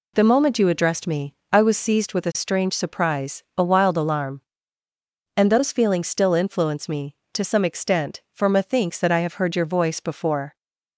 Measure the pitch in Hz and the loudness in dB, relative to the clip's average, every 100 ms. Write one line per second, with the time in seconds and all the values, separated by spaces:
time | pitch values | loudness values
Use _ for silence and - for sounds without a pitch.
0 | _ - 214 254 294 233 185 165 165 165 | _ 2 4 4 2 2 2 2 0 0
1 | - 151 143 _ _ 208 220 208 - 214 | -4 -6 -6 _ _ 4 4 2 2 0
2 | 208 185 170 - - 190 185 - 170 - | 0 -4 -4 -6 -4 -2 -2 -4 -6 -2
3 | 170 147 135 - _ - 175 185 196 170 | -2 -2 -6 -10 _ -4 2 4 4 2
4 | 151 151 135 139 _ _ _ _ _ _ | -2 -2 -4 -10 _ _ _ _ _ _
5 | _ _ _ - 202 226 277 - 226 180 | _ _ _ 0 4 4 2 0 0 0
6 | 170 - 190 170 190 - 156 147 - 147 | -2 0 2 2 0 -2 -2 -2 -6 -6
7 | 143 _ _ - 196 214 180 - - 180 | -8 _ _ -6 -2 0 0 -4 -2 -2
8 | 143 - _ - 196 196 - 254 175 - | -2 -10 _ -4 0 0 0 -2 -2 -2
9 | 175 170 170 - 180 175 160 180 165 - | 0 0 -2 -4 -2 -2 -2 0 -2 -4
10 | - - 160 147 143 _ _ _ _ | -8 -4 -2 -2 -6 _ _ _ _